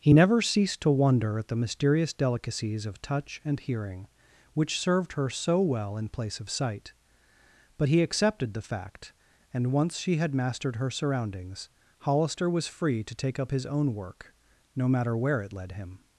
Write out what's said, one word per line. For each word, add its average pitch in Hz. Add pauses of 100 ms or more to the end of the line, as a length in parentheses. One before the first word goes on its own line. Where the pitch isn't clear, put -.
He 147
never 190
ceased -
to 156
wonder 127
at 110
the 113
mysterious 143
delicacies 117
of 104
touch -
and 143
hearing 104 (460)
which 151
served 180
her 139
so 170
well 110
in 110
place 110
of 104
sight. 117 (880)
But 147
he 165
accepted 156
the 113
fact, - (400)
and 127
once 151
she 175
had 139
mastered 127
her 127
surroundings 101 (300)
Hollister 151
was 170
free 120
to 113
take 135
up 135
his 135
own 139
work, - (420)
no 127
matter 120
where 131
it 101
led 95
him. 92 (180)